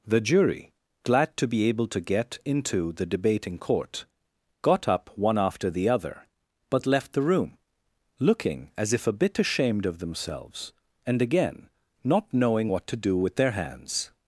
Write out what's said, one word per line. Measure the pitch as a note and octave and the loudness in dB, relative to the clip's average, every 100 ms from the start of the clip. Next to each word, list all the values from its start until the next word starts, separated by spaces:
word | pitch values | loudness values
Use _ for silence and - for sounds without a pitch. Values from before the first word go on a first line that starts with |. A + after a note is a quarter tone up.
The | - A2+ | 2 2
jury, | G#2+ F3+ D#3 D2 - _ _ _ | 4 4 4 0 -10 _ _ _
glad | - B2 D#3 - | 2 2 2 -2
to | B2 | 0
be | A2+ A2 | 2 2
able | A2+ A2+ | 0 -2
to | G2+ | -4
get | E2+ G2 A#2+ - | 0 -2 -2 -8
into | - C#3+ C3 F#2+ E2+ | -4 -4 -2 -2 -2
the | E2 | -4
debating | F2 F#2 A2 G#2+ - F2 | -4 0 0 0 -4 -10
court, | - G2+ C2+ - - _ _ _ _ _ | -2 -2 -2 -12 -14 _ _ _ _ _
got | D3 F#3+ - | 2 2 2
up | F#2 - | 0 -2
one | - G#2 G#2+ | -2 0 2
after | F#2+ - F#2+ | 0 0 -4
the | F2 G2+ | 0 0
other | A#2+ E2 - - _ _ _ _ | 0 -2 -14 -20 _ _ _ _
but | C3 C3+ | -2 2
left | C3+ - | 0 0
the | C#3+ | -2
room, | C#3+ F#3 E2+ - _ _ _ _ _ _ | 0 0 -2 -8 _ _ _ _ _ _
looking | D3 A3+ G2 C2+ C2+ - | 2 2 -2 -4 -10 -6
as | G#2+ | -2
if | A#2 | 0
a | - | 0
bit | G#2 G3 - | 0 0 0
ashamed | F#3+ - B2+ G#2 | -2 0 0 0
of | F#2+ E2+ | -2 -4
themselves | E2+ E2 - D2 - - - _ _ _ | -8 -8 -8 -10 -12 -14 -16 _ _ _
and | - A#2+ | -4 0
again | A#2+ E3+ A#2+ C#2 - _ _ _ | 2 2 0 -4 -20 _ _ _
not | B2+ F#3+ - | 0 0 2
knowing | B2+ A#2+ A2 A2 | 2 2 2 0
what | F#2 - | -2 -4
to | |
do | A#2 G2+ F#2 | -2 0 2
with | F#2 | 2
their | - C3 | 2 0
hands. | G2+ D2 B1 B1 - - _ | 0 -6 -10 -8 -8 -8 _